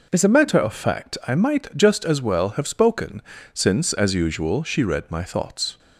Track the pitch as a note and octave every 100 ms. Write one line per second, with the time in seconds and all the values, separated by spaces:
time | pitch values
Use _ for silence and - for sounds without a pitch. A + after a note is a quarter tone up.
0 | _ F3 G3 C4+ D4+ E3+ G#2+ - A#2 D2+
1 | - - - C3+ B3 D4 - C#3+ G#3 G3+
2 | E3 D3 A#2+ F2 G2 - C#3 - A#3 -
3 | - G#2 - - - - G#2+ G2+ E3+ -
4 | G#2 F#2+ E2 D#2+ D#2+ A2+ D#3+ - G#2+ D2
5 | - E2 F2+ G#2 - - - - _